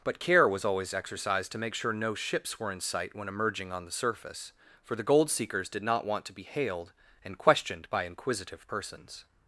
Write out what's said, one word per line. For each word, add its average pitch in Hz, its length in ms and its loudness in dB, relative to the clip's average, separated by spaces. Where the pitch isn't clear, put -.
But - 160 -2
care 175 280 8
was 98 180 2
always 95 280 0
exercised 95 580 -2
to - 60 -8
make 110 180 -4
sure 117 180 -2
no 110 220 0
ships - 440 -4
were 107 120 -2
in 92 100 -6
sight 92 340 -2
when 104 120 -6
emerging 98 440 -2
on 90 140 -4
the 85 60 -10
surface, - 600 -4
for - 120 -4
the 110 80 -6
gold 147 260 6
seekers 104 400 -2
did 101 140 -6
not 113 220 2
want 101 200 -2
to - 80 -14
be 95 100 -14
hailed 92 500 -4
and 98 140 -10
questioned 95 520 4
by 95 160 0
inquisitive 92 600 -6
persons. - 600 -10